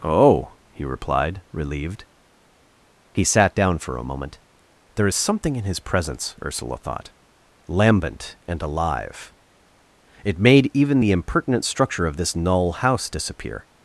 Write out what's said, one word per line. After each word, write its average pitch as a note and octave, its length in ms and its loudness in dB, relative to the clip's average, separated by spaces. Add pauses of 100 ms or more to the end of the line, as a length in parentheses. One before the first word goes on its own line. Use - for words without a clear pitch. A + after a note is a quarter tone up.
"Oh," E2 500 4 (180)
he - 140 -10
replied, C#2 560 -2 (100)
relieved. D2+ 540 -8 (1080)
He G2 100 0
sat G2 320 4
down F#2 220 2
for C2 200 -8
a A#1+ 60 -8
moment. C2+ 360 -8 (560)
There G#2 120 2
is F#2+ 80 0
something G3 420 -2
in A#2 80 -4
his F#2+ 160 -4
presence, D2+ 640 -4
Ursula B1 340 -8
thought, - 340 -10 (560)
lambent F#2+ 720 2 (100)
and E2+ 140 -4
alive. D2+ 720 -4 (920)
It F2+ 140 -2
made B2+ 340 8
even C#3+ 260 2
the A2 140 4
impertinent A2+ 520 0
structure - 420 0
of D2 100 -4
this E2 180 -4
null F2 380 2
house B2+ 380 -2
disappear. - 560 -10 (180)